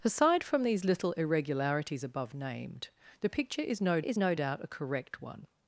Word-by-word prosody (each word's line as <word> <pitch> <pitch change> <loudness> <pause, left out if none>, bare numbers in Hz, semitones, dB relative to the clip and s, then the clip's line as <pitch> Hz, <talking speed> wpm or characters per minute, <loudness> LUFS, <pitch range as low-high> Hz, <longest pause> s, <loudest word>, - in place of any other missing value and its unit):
Aside 315 +9 +5
from 290 -3 +1
these 220 -6 +2
little 185 -1 +2
irregularities 150 -3 0
above 130 -2 -6
named, 135 -4 -8 0.3
the 210 - +1
picture 295 +3 -2
is 240 -7 -2
no 175 -5 +3
is 235 +8 -3
no 190 -4 +3
doubt 145 -3 -2
a - - -8
correct 140 -3 -6
one. - - -13
165 Hz, 180 wpm, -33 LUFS, 140-215 Hz, 0.3 s, Aside